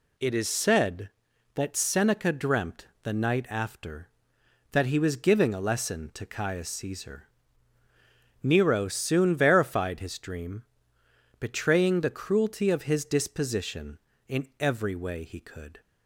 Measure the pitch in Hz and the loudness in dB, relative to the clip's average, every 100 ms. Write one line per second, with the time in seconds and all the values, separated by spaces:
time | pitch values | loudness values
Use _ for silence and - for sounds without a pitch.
0 | _ _ 131 117 110 - - 220 107 87 | _ _ -2 0 -2 0 4 4 4 -2
1 | 101 _ _ _ _ - 147 - - 185 | -14 _ _ _ _ -4 -4 -2 0 2
2 | 214 208 180 147 139 131 101 - - _ | 2 2 0 -2 0 0 0 -10 -20 _
3 | 113 107 113 123 123 110 110 - 82 76 | -4 -2 0 0 -2 -6 -6 -8 -14 -12
4 | 80 _ _ _ _ _ _ 143 127 151 | -16 _ _ _ _ _ _ 0 2 2
5 | 156 135 180 214 139 95 101 117 - 82 | 2 2 2 4 2 2 -2 -2 -4 -8
6 | 78 - 98 - 98 92 82 - 98 95 | -10 -12 -12 -6 -6 -6 -8 -10 -8 -10
7 | - 69 _ _ _ _ _ _ _ _ | -12 -16 _ _ _ _ _ _ _ _
8 | _ _ _ _ 127 175 180 107 98 - | _ _ _ _ 4 4 6 2 0 -4
9 | - 165 185 156 143 180 143 110 92 87 | 0 2 2 4 6 6 4 0 -2 -6
10 | 95 - - 90 87 101 - _ _ _ | -10 -10 -10 -8 -8 -10 -14 _ _ _
11 | _ _ _ _ 123 - - 170 185 180 | _ _ _ _ -8 -2 4 4 4 2
12 | 156 - - 208 220 - 202 165 - 151 | 0 -4 -2 0 0 0 0 0 0 -2
13 | - 143 - - 135 110 - 82 73 78 | 0 -2 0 -4 -2 -2 -4 -10 -12 -14
14 | _ _ - 131 135 _ 147 113 107 90 | _ _ -6 -6 -6 _ -2 0 -4 -2
15 | 90 85 80 85 - - 76 80 _ _ | -4 -6 -8 -12 -14 -16 -16 -20 _ _